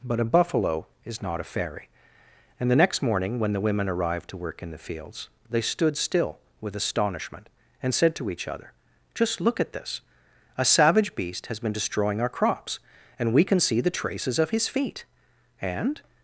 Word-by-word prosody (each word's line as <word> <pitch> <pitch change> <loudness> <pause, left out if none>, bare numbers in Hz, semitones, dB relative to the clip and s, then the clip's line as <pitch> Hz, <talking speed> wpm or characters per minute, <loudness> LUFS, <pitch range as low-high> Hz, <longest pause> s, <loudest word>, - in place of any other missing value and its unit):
But 120 -2 -2
a 120 - +2
buffalo 165 - +2 0.2
is - - -8
not - - -4
a - - -4
fairy, - - -6 0.7
and 125 0 +1
the - - +6
next 170 +2 +5
morning, 110 -1 0
when 105 -2 0
the 100 - -1
women 105 -1 0
arrived 85 -2 -2
to 95 - -9
work 85 0 -8
in 85 - -8
the 80 - -11
fields, 80 -1 -10 0.2
they 115 0 0
stood 155 +6 +1
still 170 +3 0 0.2
with 105 -2 -7
astonishment, 105 -3 -2 0.3
and 130 - 0
said 165 +3 +4
to - - -4
each - - -6
other: - - -9 0.4
'Just 230 -1 0
look 230 +1 +1
at - - -1
this; - - -6 0.6
a - - +1
savage 215 -1 +7
beast 90 0 -6
has 115 -2 -5
been 110 -2 -2
destroying 105 0 -1
our 120 +1 +1
crops, - - -1 0.4
and 115 -1 0
we 155 - +8
can 190 -1 +3
see 120 -7 +4
the 180 - +2
traces 130 -7 -3
of 160 +6 +2
his 225 0 +2
feet! 275 +1 -3 0.6
And 295 +4 -3
115 Hz, 190 wpm, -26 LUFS, 100-165 Hz, 0.7 s, we